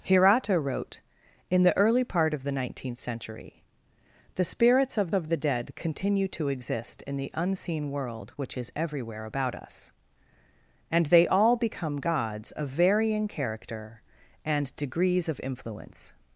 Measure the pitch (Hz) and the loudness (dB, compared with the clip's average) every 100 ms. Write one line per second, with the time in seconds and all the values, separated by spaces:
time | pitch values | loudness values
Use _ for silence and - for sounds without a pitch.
0 | - 185 190 240 - 185 139 123 - - | 4 4 6 4 2 0 0 -4 -6 -12
1 | _ _ _ _ _ 185 180 - 214 240 | _ _ _ _ _ 4 6 6 4 4
2 | - 180 156 147 135 139 127 - 127 120 | 2 2 2 0 -2 -2 -4 -4 -6 -6
3 | - 117 - 110 - _ _ _ _ _ | -6 -6 -6 -10 -12 _ _ _ _ _
4 | _ _ _ - 180 - 240 254 262 - | _ _ _ 0 0 4 4 4 2 0
5 | 175 190 156 160 147 123 123 - 165 151 | 0 0 0 0 0 -2 -4 -6 -4 -2
6 | 202 196 190 - 143 135 123 123 117 - | 0 0 0 -2 -2 -2 -2 -4 -4 -8
7 | - 139 139 - 185 190 - 160 147 143 | -4 -4 -4 -2 -2 0 0 -2 -2 -4
8 | 127 113 113 - 135 - 120 - 165 143 | -4 -6 -10 -8 -6 -4 -6 -4 -4 -4
9 | 113 110 110 135 131 - - - - _ | -6 -8 -6 -2 -2 -4 -12 -16 -16 _
10 | _ _ _ _ _ _ _ _ _ 170 | _ _ _ _ _ _ _ _ _ 0
11 | 151 170 147 190 226 240 233 - 135 143 | 6 6 6 4 4 4 0 -2 -4 -2
12 | 165 156 113 107 107 - 143 139 180 214 | 0 0 -2 -4 -8 -6 -4 2 4 4
13 | 220 214 214 - 123 110 - 110 107 113 | 2 0 -4 -2 -4 -4 -6 -8 -8 -14
14 | _ _ - _ 156 147 139 - 139 165 | _ _ -20 _ -2 -2 -2 -4 -4 0
15 | 185 180 170 143 135 131 - 104 - - | 2 2 0 -4 -6 -6 -6 -8 -10 -12
16 | - _ _ | -12 _ _